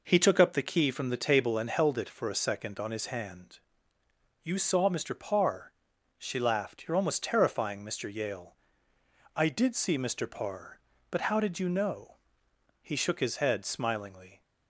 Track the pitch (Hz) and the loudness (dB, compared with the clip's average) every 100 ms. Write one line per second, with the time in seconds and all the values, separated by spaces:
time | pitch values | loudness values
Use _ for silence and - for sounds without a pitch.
0 | - 175 202 185 175 147 - 170 143 127 | 4 6 6 8 6 6 0 0 0 0
1 | 127 123 - 139 120 110 117 - 151 120 | -4 -2 4 4 4 -2 -2 2 2 2
2 | 98 - 113 95 - 107 110 101 107 113 | -6 -6 -4 -2 -2 -2 -6 -6 -6 -6
3 | - 123 101 92 90 - _ _ _ _ | -6 -6 -8 -12 -20 -20 _ _ _ _
4 | _ _ _ _ 160 190 - 185 190 170 | _ _ _ _ -6 -2 2 2 2 0
5 | - - - 208 170 92 - _ _ _ | -4 -8 -2 2 2 0 -14 _ _ _
6 | _ _ - 127 120 110 98 - - 165 | _ _ -8 0 2 2 -2 -12 -4 -2
7 | 185 - - 233 170 - 107 101 104 - | 0 -2 0 2 2 2 -4 -6 -8 -8
8 | 107 104 107 95 90 _ _ _ _ _ | -6 -4 -4 -6 -12 _ _ _ _ _
9 | _ _ - - 156 139 254 - - 143 | _ _ -12 0 0 2 0 2 0 2
10 | 123 - 117 - 107 95 - - _ _ | 0 -2 -4 -4 -6 -6 -14 -20 _ _
11 | _ 180 - 214 214 170 185 180 202 101 | _ -4 0 0 0 -2 -2 0 -2 -4
12 | 107 - _ _ _ _ _ _ - 143 | -12 -20 _ _ _ _ _ _ -6 -2
13 | - - 123 - 143 104 - - 117 110 | -2 0 -2 0 0 0 -2 -2 0 -2
14 | 101 92 92 95 _ _ | -6 -16 -20 -20 _ _